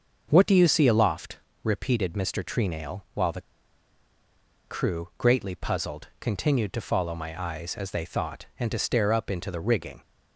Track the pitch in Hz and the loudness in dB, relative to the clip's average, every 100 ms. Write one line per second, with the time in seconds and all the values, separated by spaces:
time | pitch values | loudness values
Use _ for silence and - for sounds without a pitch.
0 | _ _ _ 156 196 190 175 - 135 110 | _ _ _ 4 6 6 6 6 4 6
1 | 101 80 - - _ _ 110 101 - 117 | 4 2 -10 -18 _ _ -2 -2 0 0
2 | 92 90 95 - 90 - 98 80 73 95 | 0 -2 -2 -4 -4 -2 -2 -2 -6 -10
3 | - - 87 85 _ _ _ _ _ _ | -10 -2 -2 -2 _ _ _ _ _ _
4 | _ _ _ _ _ _ _ - 113 85 | _ _ _ _ _ _ _ -2 -2 -2
5 | 85 _ 120 127 95 90 - 104 - 76 | -8 _ 2 2 -2 -6 -4 -4 -4 -10
6 | - _ - 98 151 135 104 - - 101 | -14 _ -4 -2 0 0 0 -6 -2 -2
7 | 85 85 80 82 90 80 85 - 98 85 | 0 -4 -6 -6 -6 -6 -8 -8 -6 -4
8 | 82 - 82 - - _ 117 113 - 120 | -4 -4 -4 -8 -18 _ -4 -4 -2 0
9 | 104 113 - 90 - 85 92 107 82 - | 2 0 -2 -6 -4 -4 0 -2 -2 -16
10 | _ _ _ | _ _ _